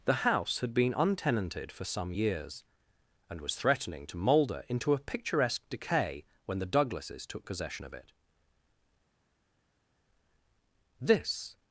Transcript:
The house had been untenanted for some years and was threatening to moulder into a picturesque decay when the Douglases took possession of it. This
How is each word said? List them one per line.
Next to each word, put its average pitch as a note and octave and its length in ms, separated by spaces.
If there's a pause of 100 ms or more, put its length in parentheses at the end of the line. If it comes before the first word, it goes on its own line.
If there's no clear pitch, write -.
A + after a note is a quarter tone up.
The C3+ 80
house C3 460
had A#2 140
been B2 220
untenanted A2 760
for - 120
some F2+ 300
years F2+ 520 (640)
and E2 120
was - 160
threatening E2 500
to - 120
moulder A#2 500
into C#3+ 260
a C3+ 40
picturesque C#3+ 720
decay F#2+ 540 (220)
when F#2+ 140
the F#2 120
Douglases B2 540
took - 180
possession F2 400
of C2+ 100
it. B1+ 180 (3000)
This - 560 (140)